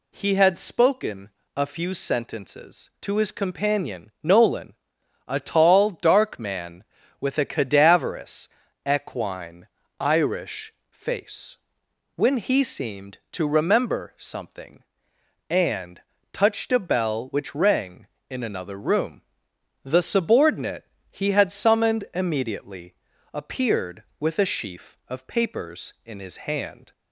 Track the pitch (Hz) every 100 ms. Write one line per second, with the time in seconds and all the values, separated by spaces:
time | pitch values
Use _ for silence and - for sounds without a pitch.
0 | _ - 202 196 190 175 - - 247 269
1 | 123 98 98 _ _ - 143 - 175 185
2 | - 127 117 107 98 - - - - _
3 | - 208 214 - 185 180 208 214 143 90
4 | 87 _ 156 208 214 104 92 _ _ _
5 | _ _ - 143 - 165 165 190 208 175
6 | 160 190 214 - 107 95 87 87 - _
7 | _ _ 139 - 143 - 135 143 156 175
8 | 127 85 - - - _ _ _ 139 143
9 | - 131 104 92 85 85 92 _ _ _
10 | 139 165 139 95 92 - - _ _ _
11 | - 117 - - - - _ _ _ _
12 | _ - 226 269 - 262 262 - 120 98
13 | 98 - _ - 151 151 165 220 233 113
14 | 90 _ - 104 87 - 76 - _ _
15 | _ _ _ _ _ 180 160 101 90 90
16 | _ _ _ - 208 - - 233 185 127
17 | 113 110 127 143 - 143 196 156 95 90
18 | 101 _ _ 127 113 98 92 98 123 202
19 | 101 73 _ _ _ _ _ _ 139 170
20 | - 196 165 240 311 180 113 87 _ _
21 | _ - 196 196 196 - 226 226 226 226
22 | - 180 185 147 117 98 107 95 87 _
23 | _ _ _ 151 - - 254 139 90 90
24 | _ _ 156 180 190 - 101 90 - _
25 | _ 127 - 233 233 107 85 87 - _
26 | - 104 95 - - 151 90 82 - _
27 | _